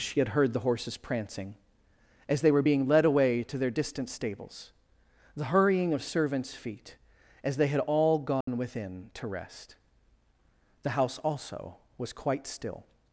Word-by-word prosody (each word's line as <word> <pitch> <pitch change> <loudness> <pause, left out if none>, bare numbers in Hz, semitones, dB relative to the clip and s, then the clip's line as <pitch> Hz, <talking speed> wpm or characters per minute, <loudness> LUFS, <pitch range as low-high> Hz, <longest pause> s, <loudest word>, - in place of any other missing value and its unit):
She - - -1
had 135 - +3
heard 140 -5 +3
the - - 0
horses 120 -1 -2
prancing 105 -4 -6 0.7
as 145 0 +1
they 155 -1 +7
were 145 -1 +5
being 140 -2 +3
led 155 +3 +7
away 135 -6 +4
to 135 +4 -7
their 130 -1 0
distant 135 -1 -3
stables, 100 - -8 0.6
the 150 0 -5
hurrying 185 -2 +4
of 140 -3 -2
servants' 145 -4 -1
feet 110 -5 -12 0.5
as 140 0 -2
they 150 -1 +4
had 140 -1 +1
all 155 +1 +3
gone 130 -3 -2
within 105 -7 -7
to - - -8
rest: - - -11 1.1
the - - -2
house 130 -2 0
also 150 -4 -6 0.2
was - - -7
quite - - -3
still. - - -9
135 Hz, 160 wpm, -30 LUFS, 120-150 Hz, 1.1 s, they